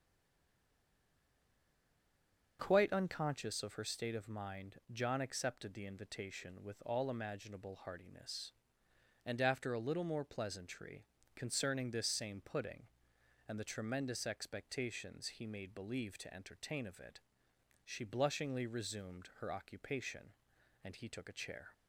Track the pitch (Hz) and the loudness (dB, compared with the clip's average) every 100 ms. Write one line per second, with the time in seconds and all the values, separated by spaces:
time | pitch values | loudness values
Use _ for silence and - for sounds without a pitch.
0 | _ _ _ _ _ _ _ _ _ _ | _ _ _ _ _ _ _ _ _ _
1 | _ _ _ _ _ _ _ _ _ _ | _ _ _ _ _ _ _ _ _ _
2 | _ _ _ _ _ - - 190 208 190 | _ _ _ _ _ -10 10 10 10 6
3 | 185 - 151 139 110 - 107 - 107 - | 2 4 2 2 -2 -2 -2 -2 -2 0
4 | 117 113 104 107 98 95 98 - - 117 | 0 0 -2 -4 -4 -4 -8 -12 -10 2
5 | 123 131 131 - 127 - 104 104 98 95 | 4 4 2 2 0 0 -8 -6 -6 -6
6 | 101 - 98 - 95 95 101 101 - 120 | -6 -4 -4 -6 -8 -8 -8 -6 0 2
7 | 135 117 107 101 104 98 95 95 - 87 | 2 0 -2 -4 -6 -8 -8 -8 -8 -8
8 | 92 95 - - - _ _ _ _ _ | -10 -12 -6 -6 -6 _ _ _ _ _
9 | - _ - 120 131 135 135 120 117 165 | -20 _ -2 6 6 6 2 2 2 2
10 | 170 156 143 - 107 98 87 - - 98 | 2 0 0 -2 -2 -2 -8 -10 -10 -12
11 | - _ - - 123 - 139 135 123 113 | -14 _ -20 -6 0 2 2 2 2 2
12 | 104 - 110 101 - 151 107 82 120 _ | 2 2 0 -6 -2 -2 -2 -8 -16 _
13 | _ _ _ _ - 107 107 - 110 131 | _ _ _ _ -6 -4 -2 -2 0 0
14 | 131 117 117 104 - 104 - - 123 - | 0 0 0 -2 -4 -6 -4 -2 0 -2
15 | 95 87 - - 113 104 95 101 98 131 | -8 -8 -8 -4 -4 -4 -6 -6 -2 -2
16 | 107 - - 95 - - - 151 107 - | -2 -6 -10 -8 -10 -10 -4 -2 -2 -8
17 | 62 - _ _ _ _ _ _ - - | -14 -16 _ _ _ _ _ _ -10 -6
18 | 107 117 143 - 147 127 120 117 104 107 | -2 4 4 4 2 2 2 0 -2 -4
19 | 92 90 92 - 104 92 - 98 - 139 | -6 -8 -12 -6 -2 -2 -4 -12 -2 -2
20 | - - - - _ _ - _ 98 - | -2 -8 -12 -20 _ _ -20 _ -10 -8
21 | 113 - - - - - - - | -8 -8 -8 -6 -6 -6 -10 -18